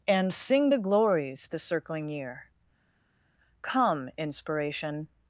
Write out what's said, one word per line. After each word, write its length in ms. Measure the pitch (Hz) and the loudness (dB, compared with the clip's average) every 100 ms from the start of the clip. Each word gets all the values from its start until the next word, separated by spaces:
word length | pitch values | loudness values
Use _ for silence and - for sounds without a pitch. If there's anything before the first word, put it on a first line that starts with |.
| - | 2
And 260 | 190 185 | 2 2
sing 380 | 175 - 269 285 | 2 4 4 4
the 100 | 269 | 2
glories 680 | 190 202 220 175 135 131 - | 4 4 4 2 0 -4 -4
the 120 | 160 | -2
circling 500 | - 165 - 160 151 | -2 -2 -4 -6 -6
year. 400 | 147 127 123 - _ _ _ _ _ _ _ _ _ _ _ | -8 -10 -12 -20 _ _ _ _ _ _ _ _ _ _ _
Come, 480 | - 262 233 151 127 - | -4 2 2 2 -4 -8
Inspiration 880 | 156 143 - 151 147 - 156 147 156 _ | -6 -6 -4 -2 -2 -4 -6 -8 -10 _